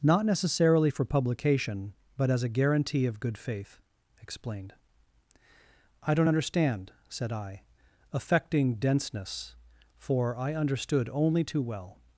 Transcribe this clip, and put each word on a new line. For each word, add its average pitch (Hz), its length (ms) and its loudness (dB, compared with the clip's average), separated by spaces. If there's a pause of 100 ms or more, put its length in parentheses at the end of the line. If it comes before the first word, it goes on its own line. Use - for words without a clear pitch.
Not 170 220 4
necessarily 165 640 4
for 139 160 -2
publication, 123 880 -2 (240)
but 135 120 2
as 123 140 0
a 123 60 -2
guarantee 139 560 2
of 110 140 -4
good 117 180 -6
faith," - 420 -10 (420)
explained. 101 520 -12 (1300)
"I 156 100 0
don't 165 160 4
understand," 151 680 0 (160)
said 113 240 -6
I, 101 300 -10 (500)
affecting 139 640 0
denseness, 123 800 -4 (420)
for 123 400 0
I 135 180 -4
understood 135 580 0
only 160 300 2
too 147 180 -2
well. 101 380 -8 (180)